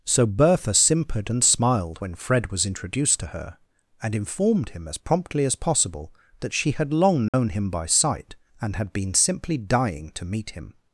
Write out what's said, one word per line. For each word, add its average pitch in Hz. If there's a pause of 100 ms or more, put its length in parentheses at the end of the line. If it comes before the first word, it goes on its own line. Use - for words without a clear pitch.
So -
Bertha 113
simpered 156
and 120
smiled 104
when 90
Fred -
was 95
introduced 104
to 85
her, - (440)
and 110
informed 180
him 82
as 76
promptly 165
as 131
possible 85 (280)
that 131
she -
had 143
long 160
known 120
him 101
by 85
sight - (260)
and 107
had 104
been 95
simply -
dying 101
to -
meet 104
him. - (180)